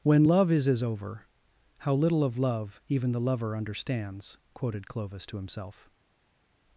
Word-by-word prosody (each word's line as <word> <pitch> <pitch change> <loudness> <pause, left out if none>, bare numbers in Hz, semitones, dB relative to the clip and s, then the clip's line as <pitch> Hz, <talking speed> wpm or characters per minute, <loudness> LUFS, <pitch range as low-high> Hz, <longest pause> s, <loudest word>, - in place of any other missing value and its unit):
"When 150 0 +8
love 175 +4 +7
is 150 -4 +4
is 125 -3 +3
over, 110 -2 -5 0.5
how 140 - 0
little 155 +2 +4
of 130 -3 -1
love 110 -6 -2
even 130 -3 +1
the 120 - -1
lover 120 -3 -1
understands," 105 -1 -5 0.2
quoted 110 -7 -5
Clovis 100 -6 -8
to 105 - -8
himself. 95 +1 -10
120 Hz, 150 wpm, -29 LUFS, 105-135 Hz, 0.5 s, When